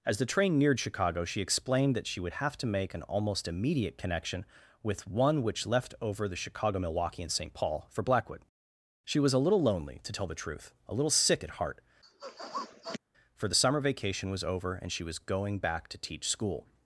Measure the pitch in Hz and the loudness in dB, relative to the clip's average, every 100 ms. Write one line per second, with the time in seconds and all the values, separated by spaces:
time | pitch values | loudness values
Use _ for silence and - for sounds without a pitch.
0 | - 107 127 - 196 147 143 123 107 - | 0 0 2 4 4 6 6 4 0 0
1 | 90 85 87 107 92 - - 131 139 117 | 0 2 -2 -2 -2 -2 2 2 4 2
2 | - - 90 - 143 - 123 98 95 90 | -2 -4 -4 -2 -4 -2 -2 0 -2 -6
3 | - 101 104 95 - 87 123 156 95 - | -2 0 0 -2 -4 -2 0 0 -2 -4
4 | 92 82 - 90 - - - _ 110 98 | -2 -2 -2 -8 -8 -20 -20 _ -4 -4
5 | - 104 135 156 113 - 101 123 - - | -2 2 4 4 0 -2 0 0 0 -6
6 | 110 101 104 90 - - 107 95 87 82 | -4 -2 -4 -4 -8 -2 0 0 0 0
7 | 85 - 82 - 85 - 82 76 - - | -2 -4 -4 -2 -4 -4 -2 -2 -4 -4
8 | 104 123 - - _ _ _ _ _ _ | 2 2 2 -14 _ _ _ _ _ _
9 | - 151 139 127 147 208 131 92 71 64 | -2 2 4 4 6 6 4 2 -4 -10
10 | - 104 92 82 - 73 - _ - 104 | -10 -6 -4 -4 -6 -8 -12 _ -6 -2
11 | 151 - - 170 80 - 78 - _ _ | 2 4 4 2 0 -4 -4 -6 _ _
12 | - _ - - - 1077 - - - - | -20 _ -18 -14 -8 -8 -8 -12 -10 -10
13 | _ _ _ _ 104 - 127 147 139 135 | _ _ _ _ 0 4 4 2 0 0
14 | 101 95 95 95 80 92 92 92 90 - | -2 -2 -4 -2 -2 -2 -2 -4 -6 -6
15 | 82 78 - 95 101 101 85 82 - - | -6 -8 -2 0 0 0 0 -2 -6 -14
16 | - 78 - - 107 78 - _ | -10 -6 -4 -2 -2 -4 -8 _